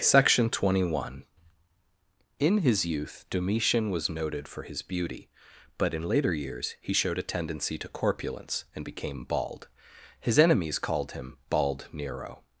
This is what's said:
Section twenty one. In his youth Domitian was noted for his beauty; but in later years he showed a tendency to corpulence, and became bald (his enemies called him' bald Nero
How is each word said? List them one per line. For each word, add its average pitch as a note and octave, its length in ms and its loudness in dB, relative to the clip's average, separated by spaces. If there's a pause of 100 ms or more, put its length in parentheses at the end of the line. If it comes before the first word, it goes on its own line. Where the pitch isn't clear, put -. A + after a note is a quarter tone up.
Section C3 480 6
twenty F#2+ 460 2
one. C2 300 -6 (1120)
In F3+ 200 4
his B2 280 2
youth D#2 420 -4
Domitian G#2+ 640 0
was F2 180 -2
noted D2+ 380 -4
for - 160 -10
his - 180 -8
beauty; - 480 -4 (480)
but F2 160 2
in E2 160 -4
later A#2 240 4
years C2 480 -4
he - 100 -4
showed F2+ 280 0
a - 140 -6
tendency D#2+ 440 -4
to - 100 -8
corpulence, - 800 -2 (100)
and D#2 80 -6
became C#2+ 420 -6
bald - 420 -4 (520)
(his A#2+ 200 4
enemies A2 400 4
called D2 320 -2
him' C2+ 260 -10 (140)
bald C#2+ 400 2
Nero C2+ 500 -8 (180)